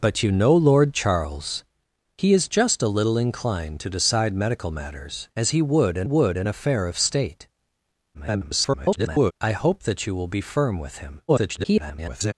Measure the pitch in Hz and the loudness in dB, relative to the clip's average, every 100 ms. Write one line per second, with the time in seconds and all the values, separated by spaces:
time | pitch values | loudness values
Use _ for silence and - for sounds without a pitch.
0 | 110 - 110 95 113 170 151 139 147 - | 0 0 0 4 6 6 6 6 4 2
1 | 104 90 76 73 - - _ _ _ _ | 0 0 -2 -8 -8 -10 _ _ _ _
2 | _ - 190 196 - - 240 - 113 101 | _ -2 4 4 4 0 2 2 0 2
3 | 110 117 120 - 123 92 80 76 98 90 | 2 2 0 -2 -4 -2 -4 -8 -8 -2
4 | - 117 110 95 104 120 87 78 73 67 | 0 2 0 0 -2 -2 -6 -6 -8 -12
5 | 67 - - - 113 156 147 156 104 85 | -12 -14 -10 -4 0 0 2 2 2 0
6 | 101 151 113 92 104 - 147 123 87 - | 0 2 2 2 -2 -2 -2 0 -2 -2
7 | - 143 107 - - _ _ _ _ _ | -2 -2 -4 -8 -20 _ _ _ _ _
8 | _ - 73 104 73 - - 135 - - | _ -12 -4 -4 -2 -2 -2 0 0 0
9 | - 151 110 - 110 104 156 196 - 98 | 0 2 2 0 -2 2 0 0 -4 -4
10 | - 92 90 101 - - 139 92 73 - | -4 -4 -2 -4 -2 -2 0 -2 -6 -10
11 | 73 73 - 135 98 - - 208 - - | -14 -12 0 2 2 -2 0 0 0 -8
12 | 80 - 110 | -10 -4 -4